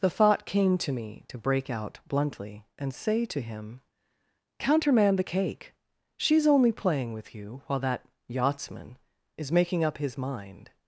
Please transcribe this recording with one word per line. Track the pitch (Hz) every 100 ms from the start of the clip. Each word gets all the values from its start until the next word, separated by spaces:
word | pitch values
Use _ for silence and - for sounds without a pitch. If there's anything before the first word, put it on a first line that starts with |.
The | 185
thought | - 214 208 -
came | 202 190 180
to | -
me | 127 110 - -
to | 117
break | 131 135 131
out | 113 107 - _
bluntly | 139 147 - 104 104 - _
and | 139
say | - - 220
to | 233 143
him: | 113 107 107 123 _ _ _ _ _ _ _ _
"Countermand | - 311 294 240 202 190
the |
cake! | 185 185 180 - - _ _ _ _ _
She's | - 311 302
only | 285 240
playing | 226 196 147 120
with | 110 -
you | 110 104 127 -
while | 139
that | 131 127 _ _ -
yachtsman | 120 127 143 - 101 - 127 _ _ _ -
is | 139
making | 170 175 175
up | 156 147
his | 143 135
mind." | 131 123 98 95 101 _